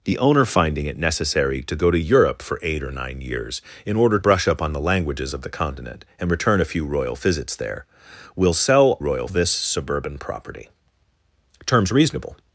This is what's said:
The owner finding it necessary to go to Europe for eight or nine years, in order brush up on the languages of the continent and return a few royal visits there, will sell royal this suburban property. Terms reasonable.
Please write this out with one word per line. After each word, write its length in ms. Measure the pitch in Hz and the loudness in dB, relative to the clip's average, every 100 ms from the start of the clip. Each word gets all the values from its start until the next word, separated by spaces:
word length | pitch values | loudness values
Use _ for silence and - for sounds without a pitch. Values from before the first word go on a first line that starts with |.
The 140 | - - | -2 2
owner 280 | 131 147 | 4 4
finding 420 | 113 95 80 73 73 | 4 2 2 0 -4
it 100 | 64 | -4
necessary 640 | 82 - 76 78 69 67 | -4 -2 -2 0 0 -4
to 120 | 65 | -6
go 160 | 78 87 | 0 2
to 80 | 85 | 2
Europe 440 | 80 131 78 - | 4 4 4 0
for 160 | - - | -8 -6
eight 200 | 85 76 | -4 -4
or 80 | 69 | -6
nine 300 | 65 64 65 | -8 -10 -10
years, 400 | 64 62 57 - - - | -8 -8 -8 -12 -14 -14
in 120 | - 110 | -4 2
order 220 | 117 104 | 4 4
brush 280 | 101 95 - | 4 4 4
up 140 | 92 | 0
on 120 | 78 | -2
the 80 | 73 | -2
languages 520 | 78 95 76 67 67 | 0 0 -2 -4 -6
of 100 | 69 | -8
the 60 | - | -10
continent 540 | - 76 67 60 - - _ | -6 -6 -6 -12 -16 -20 _
and 100 | 90 | -2
return 300 | 85 - 101 | 0 2 2
a 60 | |
few 200 | 82 85 | 2 -2
royal 300 | 73 73 64 | -2 -2 -2
visits 400 | 62 95 78 65 | -2 -2 -2 -6
there, 300 | - 55 50 - _ - - - | -8 -8 -8 -14 _ -20 -20 -16
will 180 | - 90 | 2 2
sell 440 | 82 - 139 135 - | 2 4 6 6 4
royal 300 | 71 65 60 | -2 -4 -2
this 240 | 92 85 | -2 0
suburban 680 | - - - 69 71 71 73 | -2 -2 -4 -4 -6 -6 -10
property. 520 | - - - - - _ _ _ _ _ _ _ _ _ - | -10 -10 -12 -16 -18 _ _ _ _ _ _ _ _ _ 0
Terms 260 | 123 95 | 2 4
reasonable. 440 | 123 151 139 - - _ | 4 2 0 -10 -16 _